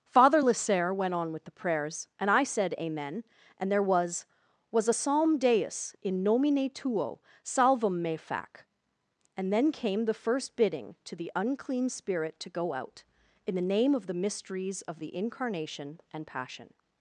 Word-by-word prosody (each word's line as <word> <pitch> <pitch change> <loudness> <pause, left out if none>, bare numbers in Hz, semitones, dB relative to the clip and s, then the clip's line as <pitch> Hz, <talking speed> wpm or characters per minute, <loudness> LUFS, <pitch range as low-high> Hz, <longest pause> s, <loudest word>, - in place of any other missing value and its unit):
Father 275 +5 +9
Lasserre 195 -8 +3
went 185 -2 -1
on 165 -2 -2
with 155 - -10
the - - -17
prayers, 155 -3 -3
and 195 +1 0
I 260 +6 +7
said 210 -9 -1
Amen, 160 +6 -6 0.3
and 190 +1 -3
there 200 0 +3
was 175 -2 +1 0.5
was 225 0 +2
a 235 - +6
psalm 300 +6 +3
Deus 250 -3 +1
in 190 -2 -1
nomine 270 +6 +3
tuo 260 -1 -3 0.2
salvum 245 -8 +3
me 165 -1 -2
fac 160 - -8 0.7
and 190 0 -3
then 240 +9 +4
came 225 -5 -2
the 220 - +2
first 245 +4 -2
bidding 220 -7 0
to - - -10
the 170 -2 -8
unclean 255 +5 -1
spirit 175 -10 -4
to 195 - -9
go 175 0 -3
out, - - -9 0.4
in 210 - -2
the 180 - -1
name 215 +10 +3
of 240 -8 -4
the 185 - -5
Mysteries 190 0 -4
of 170 -1 -11
the 155 +2 -10
Incarnation 175 - -5
and 155 -1 -10
Passion. 130 -1 -10
195 Hz, 170 wpm, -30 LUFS, 175-245 Hz, 0.7 s, Father